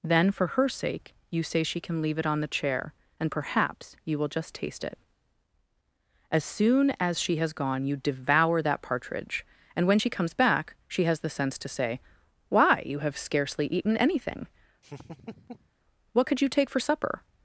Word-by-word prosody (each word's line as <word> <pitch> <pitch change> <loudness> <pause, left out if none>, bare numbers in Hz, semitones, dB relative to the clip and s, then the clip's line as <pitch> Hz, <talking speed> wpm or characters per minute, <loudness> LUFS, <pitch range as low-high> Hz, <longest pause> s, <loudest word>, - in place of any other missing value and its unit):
Then 170 +3 +5
for 185 -2 0
her 260 +10 +2
sake 265 - -5 0.2
you 165 -1 -1
say 165 +1 0
she 165 +2 -2
can 165 -1 -4
leave 155 0 -1
it 160 - -1
on 150 0 +1
the 150 - -2
chair, 140 +1 -2 0.3
and 160 0 -1
perhaps 150 -2 -2
you 155 -1 -1
will 150 0 -1
just 160 +2 -6
taste - - -7
it. - - -7 1.3
As 160 -2 +2
soon 265 +6 +4
as 175 -2 0
she 170 - +1
has 160 0 -1
gone 135 -3 -2
you 140 +1 -1
devour 145 +5 +3
that 150 -2 0
partridge, - - -5 0.3
and 175 - +2
when 200 +2 +6
she 215 +3 +2
comes 170 -7 -3
back 245 -9 +3
she 180 - 0
has 165 -2 +1
the 160 - -3
sense 135 -2 -3
to 140 - -8
say 125 -2 -3 0.5
"Why, - - +6
you 140 +1 -5
have 150 -1 -3
scarcely 145 0 -1
eaten 205 +7 0
anything. 275 +3 0 1.7
What 250 +4 +4
could 285 -4 0
you 280 - +4
take 275 +1 +2
for 265 - 0
supper?" 295 +4 -2
160 Hz, 180 wpm, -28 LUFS, 150-210 Hz, 1.7 s, when